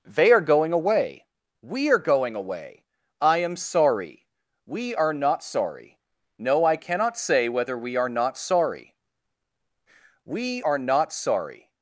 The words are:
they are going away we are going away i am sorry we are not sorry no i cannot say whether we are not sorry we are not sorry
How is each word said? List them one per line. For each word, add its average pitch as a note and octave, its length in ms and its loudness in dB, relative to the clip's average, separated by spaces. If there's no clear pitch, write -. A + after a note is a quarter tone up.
they F#3 260 4
are A3+ 100 6
going D#3 320 2
away E3 520 0
we C4 300 -2
are A3+ 80 -4
going C3 360 0
away F2+ 500 -10
i D#3+ 200 4
am F3 160 -4
sorry C3+ 720 0
we A#3 300 -8
are D#3 180 0
not D3 300 0
sorry E2 560 -6
no C3+ 260 2
i D#3+ 140 2
cannot F#3 400 -4
say B2 320 0
whether A#2+ 280 -2
we B2 200 -6
are B2 100 0
not A#2+ 300 -2
sorry C#3 580 -2
we B3 400 -6
are D3 160 0
not C3 340 0
sorry E2 600 -4